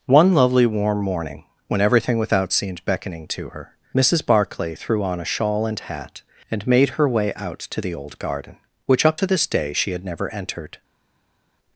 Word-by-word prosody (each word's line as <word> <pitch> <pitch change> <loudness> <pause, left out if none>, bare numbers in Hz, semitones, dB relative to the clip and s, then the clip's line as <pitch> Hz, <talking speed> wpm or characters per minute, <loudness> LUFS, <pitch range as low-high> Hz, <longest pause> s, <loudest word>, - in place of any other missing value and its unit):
One 155 +8 +7
lovely 125 -4 +5
warm 105 -2 0
morning, 85 -6 -5 0.2
when - - -1
everything 115 +3 +3
without 95 -4 0
seemed 95 -3 0
beckoning 90 -4 -4
to - - -5
her, - - -14 0.2
Missus 130 +5 +4
Barclay 100 -5 +1
threw 105 +6 -2
on 90 -2 -3
a 85 - -8
shawl 105 +5 -1
and 110 -1 -4
hat, - - -9 0.3
and 105 -2 -4
made 125 +2 +5
her 150 - +2
way 110 -6 0
out - - -8
to - - -6
the 90 - -4
old 75 -2 -11
garden, 70 0 -6 0.3
which 130 +2 +4
up 155 0 +4
to 195 - 0
this 190 -4 +2
day 75 0 -2
she - - +1
had 90 +1 -6
never 85 -3 -5
entered. - - -8
105 Hz, 190 wpm, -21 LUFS, 90-125 Hz, 0.3 s, One